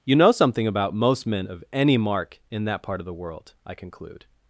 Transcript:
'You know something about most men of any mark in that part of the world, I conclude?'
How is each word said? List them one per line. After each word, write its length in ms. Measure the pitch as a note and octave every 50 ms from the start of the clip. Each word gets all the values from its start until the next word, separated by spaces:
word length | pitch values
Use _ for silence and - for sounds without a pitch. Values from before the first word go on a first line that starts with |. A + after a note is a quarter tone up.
| _
'You 120 | C3 C3+
know 160 | D3+ E3+ G#3
something 340 | A#3+ - E3 C3 A2+ A#2 A2
about 280 | A2 G2 G#2 G2 F#2+ F2
most 320 | G#2+ A#2 B2 C3 - -
men 200 | A#2 G#2+ G2 F#2
of 160 | F#2+ F#2 F2 - _
any 260 | - C3+ C#3 D3 C3+
mark 420 | A#2+ G#2+ G#2 G2+ F#2+ E2+ _ - _ _ _
in 160 | A2+ G#2+ G#2+
that 160 | G#2+ G#2 F#2
part 180 | - - G2 F#2
of 60 | E2+
the 80 | F2+ F2
world, 400 | E2+ F2+ E2+ D#2+ D#2+ _ - _ _ _
I 100 | - F2+
conclude?' 500 | - - F2+ - - E2+ - - - - _ _ _ _